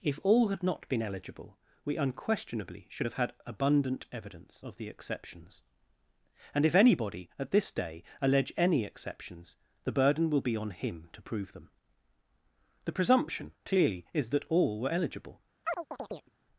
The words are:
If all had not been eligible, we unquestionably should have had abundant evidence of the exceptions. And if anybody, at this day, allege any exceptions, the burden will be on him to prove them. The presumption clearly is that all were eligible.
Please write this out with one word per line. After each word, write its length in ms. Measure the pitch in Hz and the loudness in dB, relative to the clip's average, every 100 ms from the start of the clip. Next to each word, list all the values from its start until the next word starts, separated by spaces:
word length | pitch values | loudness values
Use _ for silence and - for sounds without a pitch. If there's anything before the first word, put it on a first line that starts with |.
If 180 | 156 139 | -2 0
all 240 | 190 233 220 | 4 6 6
had 160 | 196 | 2
not 260 | 180 - - | 0 -2 -2
been 140 | 123 | 0
eligible, 540 | 110 95 - - - - _ _ | 0 -4 -8 -12 -16 -16 _ _
we 120 | - 147 | -4 0
unquestionably 880 | 135 - - 220 - 113 92 92 - | 0 -2 -2 -2 -2 -6 -6 -10 -12
should 180 | - | -4
have 100 | 120 | -4
had 180 | - 123 _ | 0 -4 _
abundant 600 | - 107 139 147 143 127 - | -12 -2 4 4 2 -4 -6
evidence 500 | 120 95 85 - - | -10 -10 -14 -16 -14
of 140 | 127 - | -14 -8
the 120 | 104 | -10
exceptions. 720 | - - 113 - 85 82 - _ _ _ _ _ _ _ _ - | -8 -8 -8 -8 -16 -18 -20 _ _ _ _ _ _ _ _ -6
And 100 | 143 | 2
if 100 | 151 | 4
anybody, 540 | 175 240 156 107 92 90 - | 6 6 6 0 -4 -12 -8
at 140 | 135 | 2
this 200 | 202 - | 2 2
day, 320 | - 85 82 - - | -4 -6 -8 -16 -2
allege 320 | 135 139 131 - | 2 2 0 0
any 280 | 180 151 | 2 2
exceptions, 720 | 104 - 101 - - 85 85 - _ _ | 0 -6 -10 -10 -12 -12 -14 -20 _ _
the 80 | - | -4
burden 400 | 123 135 147 165 | 2 2 4 2
will 120 | 147 | 2
be 140 | 123 110 | 0 -2
on 140 | 107 | -4
him 380 | 90 123 85 85 | -4 -6 -6 -14
to 100 | - | -18
prove 300 | - 110 98 | -6 -6 -6
them. 180 | 87 78 _ _ _ _ _ _ _ _ _ _ _ | -12 -20 _ _ _ _ _ _ _ _ _ _ _
The 80 | - | -6
presumption 600 | - 185 247 - - 151 _ | -2 4 4 4 -6 -10 _
clearly 420 | - 190 147 90 - | 0 2 4 0 -4
is 180 | 160 117 | -4 0
that 140 | 143 - | -2 2
all 340 | 165 143 107 | 2 2 0
were 140 | 131 | -2
eligible. 480 | 170 180 - - - _ _ - 381 311 262 214 160 _ _ _ | -2 -2 -6 -14 -18 _ _ -6 -6 -8 -10 -10 -10 _ _ _